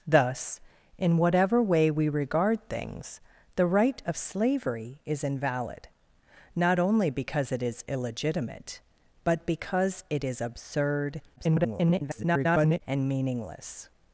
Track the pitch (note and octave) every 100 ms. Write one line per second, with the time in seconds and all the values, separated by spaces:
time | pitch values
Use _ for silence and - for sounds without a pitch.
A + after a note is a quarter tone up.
0 | - D3 B2+ C3+ - - - _ _ -
1 | F3 E3 F3 F3+ F#3+ A#3+ G#3+ D#3+ D#3 D3+
2 | D3+ D3 C#3 D#3 G3+ A3+ - A2+ - -
3 | - - - _ _ - F3+ G3 B3 -
4 | - D#3+ - F#3+ A#3 C#4 - A2+ A2+ C#3
5 | - D3 C#3+ C#3 C3+ B2+ A2 - - _
6 | _ _ _ - - - - - F3+ A3
7 | F3 C3+ B2+ D#3 C3 B2+ B2 A2+ - C3+
8 | B2 A2+ D3 E3 A#2 - - - _ _
9 | _ _ - E3 - D#3+ - F#3 F#3+ F#3
10 | - D3 C3+ B2 A#2+ A#2 - D3+ C#3+ C#3+
11 | C#3+ D3 - - E3 D#3+ C#3+ G#2 E3+ -
12 | C3+ - E3 C#3 E3 E3+ D3+ E3+ - C#3
13 | C3+ C3+ C3 B2 F#2+ - - - - _
14 | _